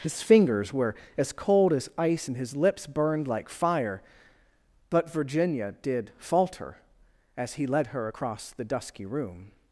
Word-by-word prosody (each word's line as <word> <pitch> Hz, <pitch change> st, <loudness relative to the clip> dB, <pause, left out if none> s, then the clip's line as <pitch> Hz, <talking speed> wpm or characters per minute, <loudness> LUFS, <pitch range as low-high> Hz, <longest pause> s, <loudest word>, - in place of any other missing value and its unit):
His 160 Hz, -3 st, -4 dB
fingers 185 Hz, -, +6 dB
were 125 Hz, -5 st, 0 dB, 0.2 s
as 140 Hz, -2 st, 0 dB
cold 195 Hz, -4 st, +5 dB
as 135 Hz, -4 st, -1 dB
ice, 165 Hz, -1 st, +1 dB
and 130 Hz, -3 st, -5 dB
his 130 Hz, +1 st, -7 dB
lips 185 Hz, +4 st, +2 dB
burned 150 Hz, 0 st, 0 dB
like 110 Hz, -3 st, -3 dB
fire, 140 Hz, -, -1 dB, 0.9 s
but 170 Hz, -1 st, +1 dB
Virginia 150 Hz, -, -1 dB
did 125 Hz, -6 st, -3 dB
falter, 180 Hz, +2 st, 0 dB, 0.6 s
as 125 Hz, -1 st, -5 dB
he 145 Hz, -2 st, -3 dB
led 145 Hz, +3 st, +1 dB
her 120 Hz, -5 st, -5 dB
across 110 Hz, -, -7 dB
the -, -, -9 dB
dusky -, -, -6 dB
room. 100 Hz, -6 st, -7 dB
145 Hz, 155 wpm, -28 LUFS, 120-165 Hz, 0.9 s, fingers